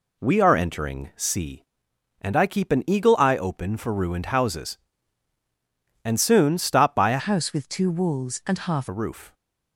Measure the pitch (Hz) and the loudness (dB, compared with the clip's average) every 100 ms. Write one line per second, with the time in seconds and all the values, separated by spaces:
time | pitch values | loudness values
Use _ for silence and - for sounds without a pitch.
0 | _ _ 107 208 190 101 87 - 73 67 | _ _ 0 4 6 4 2 -2 -6 -6
1 | 69 - - - 76 67 _ _ _ _ | -12 -8 -6 -4 -6 -10 _ _ _ _
2 | _ _ 101 135 190 208 185 135 - 202 | _ _ -2 0 0 0 0 -2 0 2
3 | 226 226 135 131 92 - 92 110 120 101 | 4 4 4 2 -2 -4 -6 -4 -4 -2
4 | 90 87 - 131 123 82 62 - _ _ | -2 -2 -2 -2 -2 -4 -10 -14 _ _
5 | _ _ _ _ _ _ _ _ _ _ | _ _ _ _ _ _ _ _ _ _
6 | 113 113 - 226 147 175 - 135 147 - | -4 -2 4 4 4 0 0 2 4 4
7 | 101 131 185 196 - 156 - - 185 165 | 2 0 0 -2 -2 -6 -6 -2 -2 0
8 | 180 135 127 - - 185 - 151 - 95 | -2 -2 -6 -8 -4 -4 -2 -4 -4 -6
9 | 98 - - _ _ _ _ | -6 -8 -20 _ _ _ _